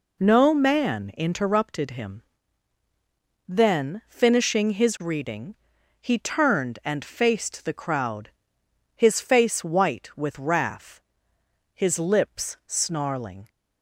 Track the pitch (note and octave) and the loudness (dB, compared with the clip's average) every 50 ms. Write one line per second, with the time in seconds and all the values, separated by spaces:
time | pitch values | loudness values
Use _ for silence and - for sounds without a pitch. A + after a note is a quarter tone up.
0 | _ _ _ _ F#3+ G3+ A3 A#3+ C4+ D4+ D#4 D4 C4+ C4+ C#4+ D4+ C#4+ F#3 A#2 G#2 | _ _ _ _ 4 4 6 6 6 6 4 4 2 2 2 2 0 -2 -4 -4
1 | G2+ G2+ - - D#3+ E3 F3 - G3+ F#3+ G#3 G#3+ A3 _ - - D3 B2+ B2 B2+ | -6 -10 -8 -4 -4 -4 -2 -2 -2 0 0 0 0 _ -6 -6 -6 -6 -6 -10
2 | A2 G2 G2 A2+ _ _ _ _ _ _ _ _ _ _ _ _ _ _ _ _ | -10 -10 -12 -16 _ _ _ _ _ _ _ _ _ _ _ _ _ _ _ _
3 | _ _ _ _ _ _ _ _ _ - F3+ G3 A3+ G#3+ F#3 D3+ C3+ C3+ E3+ A3 | _ _ _ _ _ _ _ _ _ -4 2 4 4 4 4 0 -2 -4 -8 -10
4 | _ _ _ - B3 A#3+ A#3+ B3 A#3 - - G#3+ G#3 G#3+ G#3 F#3+ A#3 A#3 G#3+ - | _ _ _ 2 4 4 4 4 2 2 0 0 0 0 2 2 0 0 0 -2
5 | F3 E3+ D#3+ D3+ C3+ B2+ G#2+ G#2 A#2+ F3 A3 _ _ _ _ _ _ _ _ _ | -6 -4 -4 -4 -4 -8 -10 -10 -12 -14 -16 _ _ _ _ _ _ _ _ _
6 | _ - A#3+ A3+ _ - - - D#4 C#4 G#3+ D3+ C3 B2 A2+ - _ D3 D3+ D3 | _ -2 -2 -2 _ -6 0 2 2 2 2 0 0 -4 -8 -8 _ -6 -6 -6
7 | - - - - A#3+ A#3 A#3 G3 - - - - _ E3 D3+ - - - D#3+ C#3+ | -8 -12 -4 0 0 2 2 0 -6 -10 -12 -8 _ -8 -8 -6 -4 -4 -2 -2
8 | B2+ A#2 A2 G#2 G#2+ - _ _ _ _ _ _ _ _ _ _ _ _ _ _ | -2 -4 -4 -8 -12 -16 _ _ _ _ _ _ _ _ _ _ _ _ _ _
9 | A#3 A3 - - - - C4 A#3+ A#3 A3 - - - E3 D#3 F#3 G3 E3+ B2+ G2 | 4 4 4 2 0 4 4 4 4 2 0 -6 -6 -2 2 2 2 2 0 -6
10 | - - - - D3 D3 - - C3+ D3+ E3+ E3 C3+ G#2+ F#2 F#2+ - - - _ | -12 -18 -8 -6 -6 -6 -6 -6 -2 0 0 0 0 -2 -6 -10 -20 -20 -20 _
11 | _ _ _ _ _ _ _ _ _ _ _ _ _ _ _ - F#3+ F#3 E3 - | _ _ _ _ _ _ _ _ _ _ _ _ _ _ _ -2 -2 -2 0 -2
12 | E3 F3 G#3 G3+ D3+ _ _ - - - - _ _ _ - - - - E3+ D3+ | -2 2 2 2 0 _ _ -12 -10 -10 -12 _ _ _ -4 -4 -4 -4 -4 -4
13 | C#3+ C#3 C3+ B2+ A#2 G2 F#2 F#2+ G#2 _ _ _ _ _ _ _ | -4 -4 -4 -6 -8 -10 -12 -16 -20 _ _ _ _ _ _ _